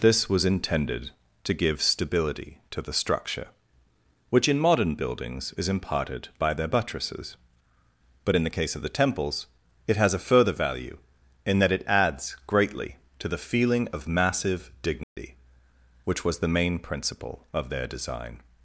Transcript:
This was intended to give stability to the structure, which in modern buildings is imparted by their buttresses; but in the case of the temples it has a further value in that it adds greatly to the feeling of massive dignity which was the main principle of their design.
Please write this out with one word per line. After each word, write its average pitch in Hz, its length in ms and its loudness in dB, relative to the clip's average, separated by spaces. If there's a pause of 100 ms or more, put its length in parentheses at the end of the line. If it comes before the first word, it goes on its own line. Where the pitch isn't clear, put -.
This 110 260 6
was 95 180 2
intended 73 680 0 (320)
to 98 100 -2
give 78 260 0
stability 73 760 -2 (140)
to 90 100 -6
the 76 120 -10
structure, - 560 -4 (800)
which 123 180 4
in 143 80 2
modern 143 380 2
buildings 64 640 -6
is 92 120 -2
imparted 69 600 -4 (100)
by 78 160 0
their 80 120 -2
buttresses; - 720 -4 (840)
but 92 140 2
in 85 80 4
the 80 120 -2
case 80 200 -2
of - 80 -8
the - 140 -6
temples 78 500 0 (400)
it 107 80 2
has 98 180 4
a 92 120 -6
further 120 260 6
value 65 460 -4 (480)
in 98 140 4
that 95 120 6
it 92 160 0
adds 90 480 2 (100)
greatly - 520 0 (220)
to 92 100 -4
the 82 160 -4
feeling 120 480 2
of 73 120 -8
massive 90 640 0 (120)
dignity - 560 -6 (680)
which - 220 -2
was 85 140 2
the 85 180 2
main 87 200 2
principle - 760 -8
of 71 160 -4
their 65 180 -4
design. 58 540 -10 (240)